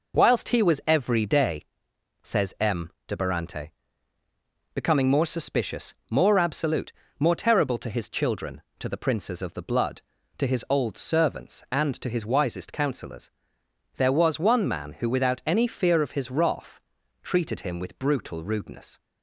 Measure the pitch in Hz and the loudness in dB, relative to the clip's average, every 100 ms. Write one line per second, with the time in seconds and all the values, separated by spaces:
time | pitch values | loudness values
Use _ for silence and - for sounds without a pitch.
0 | _ 139 208 247 - 240 190 139 - 160 | _ 4 6 4 2 4 4 2 2 2
1 | 127 117 107 143 113 78 _ _ _ _ | 2 0 4 2 2 -2 _ _ _ _
2 | _ _ - 107 98 - 107 90 82 _ | _ _ -4 0 0 0 -2 0 -6 _
3 | - 92 92 90 82 80 73 _ _ _ | -8 -2 0 -2 -4 -8 -10 _ _ _
4 | _ _ _ _ _ _ _ - 151 147 | _ _ _ _ _ _ _ -4 2 2
5 | 131 139 165 165 - - - 76 - - | 4 2 2 -2 -2 -4 -4 -8 -10 -14
6 | _ 117 190 202 175 - 156 151 - _ | _ 2 4 4 2 -2 -2 -2 -4 _
7 | _ _ 156 170 226 214 135 120 113 110 | _ _ 2 2 4 4 4 0 -2 -4
8 | - - 139 104 76 71 _ _ 113 98 | -4 -2 -2 -2 -6 -10 _ _ -6 -2
9 | - 113 - 87 90 - 87 123 87 69 | 0 0 -2 -4 -6 -8 -2 0 0 -6
10 | _ _ _ - 127 127 - 139 120 - | _ _ _ -4 -2 -2 0 0 0 -4
11 | - 160 156 76 60 - - 135 151 123 | -2 2 2 -2 -10 -12 -6 -2 -2 -2
12 | 123 113 104 135 135 98 - - 147 113 | -4 -4 0 0 0 -4 -8 -2 -2 -2
13 | 71 62 - _ _ _ _ _ _ - | -8 -12 -14 _ _ _ _ _ _ 0
14 | 131 139 165 151 185 240 165 80 73 76 | 2 4 2 2 2 2 0 -2 -6 -4
15 | 117 127 127 127 - 196 240 - 175 165 | -2 2 0 0 0 0 0 0 2 2
16 | 147 143 123 131 165 85 - - _ _ | 0 -4 -2 0 0 0 -8 -20 _ _
17 | _ _ - 180 165 107 92 87 90 - | _ _ -2 0 0 -4 -4 -4 -6 -2
18 | 135 143 - 82 85 107 - - - - | 0 0 -2 -8 -4 -4 -4 -12 -14 -14
19 | _ _ | _ _